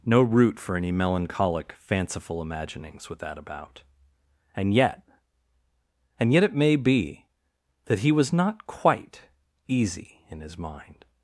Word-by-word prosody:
No 120 +2 +5
root 120 -2 +4
for 95 - -6
any 90 0 -3
melancholic, 90 -2 -2
fanciful 90 -4 -5
imaginings 80 -1 -11
with - - -13
that - - -10
about. - - -15 0.7
And 100 +1 -1
yet 130 +4 +3 1.2
and 115 +2 +2
yet 170 +5 +7
it 210 - +2
may 150 +1 +4
be 130 - 0 0.6
that - - 0
he 150 - +3
was 150 -2 +2
not 185 +5 0
quite - - 0 0.5
easy 115 -9 -3
in 80 -1 -15
his 75 +3 -16
mind. 80 -4 -14
100 Hz, 140 wpm, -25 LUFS, 85-130 Hz, 1.2 s, yet